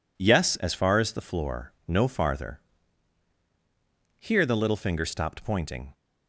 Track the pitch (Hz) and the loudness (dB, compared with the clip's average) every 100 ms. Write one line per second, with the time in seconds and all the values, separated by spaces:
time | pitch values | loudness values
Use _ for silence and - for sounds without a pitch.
0 | _ _ 95 131 185 - 90 - 95 104 | _ _ 6 6 4 -2 -4 0 2 4
1 | 110 - - 87 73 60 62 _ - 87 | 2 -4 -6 -4 -4 -6 -12 _ -2 0
2 | 131 - 76 67 57 - _ _ _ _ | 0 0 -2 -2 -8 -12 _ _ _ _
3 | _ _ _ _ _ _ _ _ _ _ | _ _ _ _ _ _ _ _ _ _
4 | _ _ - 220 143 113 110 107 98 82 | _ _ -2 0 2 2 2 0 -2 -2
5 | 80 - 80 - - 101 76 64 62 - | -4 -4 -6 -6 -4 -4 -4 -10 -14 -18
6 | _ _ | _ _